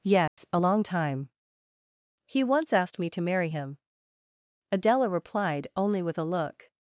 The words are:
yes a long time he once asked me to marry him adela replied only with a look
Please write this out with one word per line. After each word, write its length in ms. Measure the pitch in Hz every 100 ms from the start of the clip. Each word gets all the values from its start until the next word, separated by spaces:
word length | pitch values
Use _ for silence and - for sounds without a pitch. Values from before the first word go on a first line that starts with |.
yes 440 | 190 196 160 - -
a 80 | 175
long 280 | 180 208
time 480 | 208 180 151 135 135 _ _ _ _ _ _ _ _ _ _
he 180 | 269
once 280 | 254 285 320
asked 260 | 202 180 -
me 100 | 170
to 100 | -
marry 260 | 170 185 165
him 300 | 156 139 143 _ _ _ _ _ _ _ _ _
adela 380 | 190 214 254 233
replied 600 | 175 - 208 190 147 - -
only 260 | 202 202
with 140 | 170 160
a 80 |
look 440 | 160 180 147 - - _